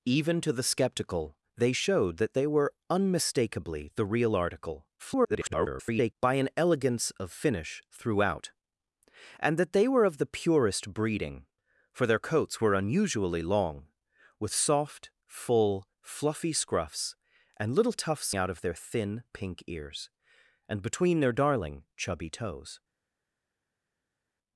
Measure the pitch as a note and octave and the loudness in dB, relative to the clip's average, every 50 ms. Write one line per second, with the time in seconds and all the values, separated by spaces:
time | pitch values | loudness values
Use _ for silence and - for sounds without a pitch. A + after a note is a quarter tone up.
0 | _ B2 B2 D#3 D3 D#3+ E3+ E3+ D3+ D#3 B2 A#2+ A#2+ - - - C3 A#2+ _ - | _ 2 0 2 2 2 0 0 0 -2 -2 0 -2 -2 0 2 0 0 _ -4
1 | G#2+ - F#2+ E2+ D#2 D2+ - _ _ _ _ - A#2+ B2 B2+ - - - G3 E3 | -6 -2 -2 -4 -4 -4 -10 _ _ _ _ 0 0 2 2 0 0 2 2 2
2 | G#2+ F2+ E2 E2+ A2 - _ C3 C#3 D3+ D3 D3 C#3+ - _ _ _ _ E3 F#3 | 2 0 0 0 -2 0 _ 0 0 2 2 2 2 2 _ _ _ _ 0 2
3 | G3 F#3+ F3+ D#3+ - - - C3+ A#2 G#2+ - G#2+ D#2+ E2+ D#2+ D2+ D2+ D2+ _ - | 2 2 2 0 0 0 2 0 0 0 -2 -6 -6 -4 -6 -6 -8 -6 _ -2
4 | A2 F#2+ G#2+ A#2+ A#2+ A2 G#2+ F#2 F2 E2+ D2+ - - E2 D#2 C#2 - _ _ _ | -2 0 2 2 2 2 2 2 2 0 -2 -6 -8 -10 -10 -10 -14 _ _ _
5 | - - - C4+ A#3+ - - - - - - - A4+ - C2 C2 - - A#2 A2 | -10 -4 2 2 2 2 2 -2 -2 -2 0 0 0 0 -2 -6 -4 -2 0 2
6 | B2 A2 _ _ - B2 C3 C#3 C3+ C3+ _ C#3 E3 F3 E3+ C#3 C3 C3 A#2+ A2+ | 2 0 _ _ 0 2 2 2 0 0 _ 0 2 2 2 2 2 0 0 0
7 | - - - - G2 F2 - - - D3+ A2+ F2 D2+ - - - _ _ - - | -4 -6 -6 -6 -8 -8 -8 -2 0 0 0 0 -4 -8 -14 -14 _ _ -20 -6
8 | - A#2+ G#2+ G2 G2+ F#2+ D#2+ C#2+ - - _ _ _ _ _ _ _ _ _ _ | -4 0 2 4 4 2 2 -4 -8 -16 _ _ _ _ _ _ _ _ _ _
9 | _ _ _ - - - - - - D3 D#3+ D#3 F3+ - - G3 G#3+ C4 C4+ B3 | _ _ _ -20 -20 -20 -10 -2 0 0 2 2 0 2 4 2 4 4 4 4
10 | A3 F#3+ D3+ C3+ D3+ - - - - E3+ E3 D3+ A#2+ G2+ F#2 - - G#2+ E2+ G#2+ | 4 4 2 0 -4 -4 -4 -4 0 4 4 6 4 4 2 -2 -8 -8 -4 -2
11 | G#2+ A2+ G#2+ F#2+ E2+ D2 C#2 C2 C#2 _ _ _ _ _ _ _ _ _ _ - | -2 -2 0 -2 -4 -6 -8 -12 -16 _ _ _ _ _ _ _ _ _ _ 0
12 | C3 A2 A2+ G#2+ - - D#3+ D3+ G#2+ - - - A2+ G#2+ G2 F#2+ G2 G2+ C3+ G3 | 4 4 4 2 2 2 2 2 2 0 -2 0 2 4 4 4 2 2 2 2
13 | G#3+ E3+ - A2+ G2 F2+ E2+ E2+ E2 E2+ G2+ G#2 G2 E2 D2 C#2 C#2 _ _ _ | 0 0 0 0 0 0 0 -2 0 2 2 2 2 0 -4 -8 -16 _ _ _
14 | _ _ _ _ _ _ _ _ G#2+ G#2 - - - - D3 C#3+ D3+ D3 - - | _ _ _ _ _ _ _ _ -6 -4 -2 0 2 2 2 0 0 -4 -10 -20
15 | - - _ _ _ _ - - - - A#2+ A2+ G#2+ G2+ G2 F#2+ G2 _ _ _ | -20 -20 _ _ _ _ -18 -12 -2 2 4 4 4 4 2 -2 -6 _ _ _
16 | _ - - - C#3+ D3 D3+ - - E3 D3 - - - A2 F2+ D#2+ D2+ - - | _ -16 -10 -4 -4 -4 -2 -2 -4 -2 -2 -2 -2 -2 -2 -2 -2 -4 -8 -8
17 | - - - _ _ _ _ _ _ _ _ - G#2+ A2 B2+ F#3 A#3 B3 G#3+ - | -8 -8 -10 _ _ _ _ _ _ _ _ -6 -4 0 2 2 2 2 -2 -4
18 | - E3 D#3 - - - G2 F#2+ F#2 F#2 F2+ - - F2+ E2+ - - - - A#2+ | -2 -4 -4 -4 -4 -4 -2 -2 -2 -2 -4 -4 -4 -6 -6 -6 -10 -6 -4 -4
19 | G#2 G2+ G#2 A#2 - _ - - G2+ F#2 F2 - - - F2 D#2+ D2 C#2+ - - | -4 -4 -6 -8 -10 _ -12 -10 -8 -8 -8 -10 -12 -10 -10 -10 -10 -12 -12 -14
20 | - - _ _ _ _ _ _ _ _ _ _ _ - G#2+ G2+ F#2 A2+ - - | -16 -16 _ _ _ _ _ _ _ _ _ _ _ -8 -4 -2 -2 -2 0 0
21 | F3+ F3+ F3 D#3+ C#3+ B2 A#2 B2+ C#3 D3 C#3+ A#2 E2+ D2+ D2 C#2 - _ _ - | 2 2 4 4 2 2 2 2 2 2 2 0 -2 -4 -8 -10 -16 _ _ -8
22 | - - F2+ D2+ E2+ D#2 - - A#2 G2+ D2+ C2+ D2+ - - - _ _ _ _ | -6 -6 -4 -6 -6 -10 -8 -6 -6 -8 -8 -10 -12 -16 -18 -20 _ _ _ _
23 | _ _ _ _ _ _ _ _ _ _ _ _ _ _ _ _ _ _ _ _ | _ _ _ _ _ _ _ _ _ _ _ _ _ _ _ _ _ _ _ _
24 | _ _ _ _ _ _ _ _ _ _ _ | _ _ _ _ _ _ _ _ _ _ _